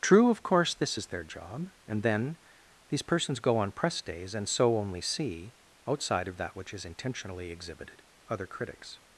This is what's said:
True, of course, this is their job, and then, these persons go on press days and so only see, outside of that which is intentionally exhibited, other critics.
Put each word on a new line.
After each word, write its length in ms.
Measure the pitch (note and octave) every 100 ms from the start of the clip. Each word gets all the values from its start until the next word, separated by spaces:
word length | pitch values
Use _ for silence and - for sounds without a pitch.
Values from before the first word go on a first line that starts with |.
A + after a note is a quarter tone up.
True, 280 | - G3 A#3+
of 140 | A3+
course, 300 | - F3+ E3
this 240 | - D3+
is 120 | - -
their 180 | F2
job, 460 | D#2 - E2+ A#2+ F3+ _ -
and 160 | G#2+
then, 340 | A2+ G#2+ B2+ E3 - - - - -
these 140 | D3
persons 360 | - E3+ - C3+
go 180 | C3 A2+
on 160 | G2
press 280 | - C#3 -
days 320 | - E2+ F#2+
and 160 | G#2+ G2+
so 280 | - A#2+ A2+
only 240 | G2+ F2+
see, 520 | - - C#3+ E2 G2 - - _ -
outside 420 | C#3+ - G2 F#2
of 80 | F2+
that 180 | E2+
which 180 | - F#2+
is 120 | G2
intentionally 640 | F2 E2 C3 B2 G2 F2+ F2+
exhibited, 500 | E2+ E2+ D#2 - - - _ -
other 180 | A2 F#2
critics. 540 | - A#2+ - - - _